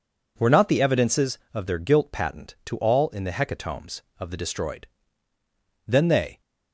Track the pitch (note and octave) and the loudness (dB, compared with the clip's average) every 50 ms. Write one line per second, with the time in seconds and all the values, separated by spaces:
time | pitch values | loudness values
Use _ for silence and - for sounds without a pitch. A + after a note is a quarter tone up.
0 | _ _ _ _ _ _ _ - A2+ A#2 C#3 F3 G#3 - D#3 A2 C3+ C3+ C3 B2 | _ _ _ _ _ _ _ 0 4 6 6 6 6 4 2 2 2 2 4 2
1 | A#2+ A#2 - D3+ C#3 C3 - _ _ _ - A2+ F#2+ F2+ F2+ E2+ E2+ B2+ C#3+ D3+ | 2 2 2 0 -2 -2 -4 _ _ _ -8 -8 -4 -4 -4 -4 2 4 4 4
2 | C#3+ - - - F2 D2 - C2+ - - - _ _ - B2 - A2+ A2 A#2+ C3+ | 4 0 -6 -4 -4 -4 -6 -10 -18 -18 -20 _ _ -10 -6 -2 2 2 2 2
3 | D3+ - - G2+ F#2+ F#2 F2+ B2+ C#3+ - - - - E2+ D2 - - - - - | 2 -2 -4 -6 -6 -6 -4 -4 -4 -4 -6 -8 -6 -8 -8 -8 -10 -14 -16 -16
4 | _ _ _ _ F#2+ E2+ F2+ F2 F2 - - - E2+ D2+ - - - _ _ _ | _ _ _ _ -10 -8 -6 -6 -6 -8 -4 -4 -6 -6 -6 -10 -16 _ _ _
5 | _ _ _ _ _ _ _ _ _ _ _ _ _ _ _ _ _ - A2 C#3 | _ _ _ _ _ _ _ _ _ _ _ _ _ _ _ _ _ 0 2 2
6 | E3 E3+ D#3+ A2 D#2+ - - _ _ _ _ _ _ _ | 4 4 2 2 0 -4 -10 _ _ _ _ _ _ _